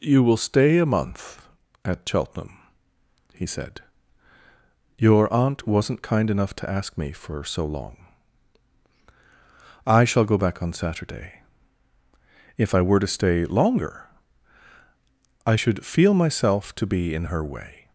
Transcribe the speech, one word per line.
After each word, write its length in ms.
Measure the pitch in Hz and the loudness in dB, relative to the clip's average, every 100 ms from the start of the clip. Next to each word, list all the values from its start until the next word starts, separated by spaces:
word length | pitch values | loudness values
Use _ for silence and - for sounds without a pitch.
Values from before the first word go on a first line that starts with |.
"You 200 | - 135 | 4 4
will 140 | 120 113 | 4 2
stay 420 | - 135 143 170 | 2 2 4 4
a 60 | |
month 600 | 160 101 62 - - - - _ _ _ | 2 0 -2 -12 -18 -20 -20 _ _ _
at 240 | 95 87 - | -6 -6 -2
Cheltenham?" 480 | 98 69 - 85 - _ _ _ _ _ _ _ | -2 -4 -10 -14 -20 _ _ _ _ _ _ _
he 120 | _ | _
said. 360 | 87 - 64 - _ _ _ _ _ _ _ _ _ _ _ _ | -8 -8 -12 -16 _ _ _ _ _ _ _ _ _ _ _ _
"Your 340 | 110 107 107 | 4 4 4
aunt 360 | 117 131 139 - | 2 0 -2 -2
wasn't 340 | 104 104 123 | 0 0 -8
kind 280 | - 107 110 | -2 -2 0
enough 260 | 101 98 | -2 -4
to 140 | - - | -6 -6
ask 280 | 98 - - | -6 -6 -8
me 140 | 73 | -8
for 320 | - - 76 | -10 -12 -10
so 220 | 71 - | -8 -6
long." 320 | 76 76 53 - - _ _ _ _ _ _ _ _ _ _ _ _ _ _ _ - - | -6 -6 -10 -16 -20 _ _ _ _ _ _ _ _ _ _ _ _ _ _ _ -20 -10
"I 180 | - 113 | 2 4
shall 200 | 120 123 | 6 4
go 120 | 107 104 | 2 2
back 240 | 92 - | 0 -2
on 120 | 85 | -8
Saturday. 680 | 82 85 80 - 53 - - _ _ _ _ _ _ _ _ _ _ _ - | -4 -6 -6 -12 -14 -16 -20 _ _ _ _ _ _ _ _ _ _ _ -4
If 160 | 107 | 0
I 80 | 92 | 2
were 180 | 90 101 | 4 2
to 80 | 98 | 2
stay 380 | - 95 87 | 0 0 0
longer 640 | 85 98 196 254 - - - _ _ _ _ _ - - _ _ _ _ _ _ | 0 0 0 0 -4 -10 -20 _ _ _ _ _ -20 -20 _ _ _ _ _ _
I 100 | - | 0
should 320 | 113 - 101 | 2 2 -2
feel 280 | - - 190 | -2 2 4
myself 600 | 196 165 - 110 101 - - | 4 0 0 0 0 -4 -8
to 100 | 104 | -4
be 280 | 95 87 | -2 -2
in 120 | 78 | -4
her 200 | 85 85 | -4 -4
way. 400 | 76 62 - - _ | -6 -10 -16 -20 _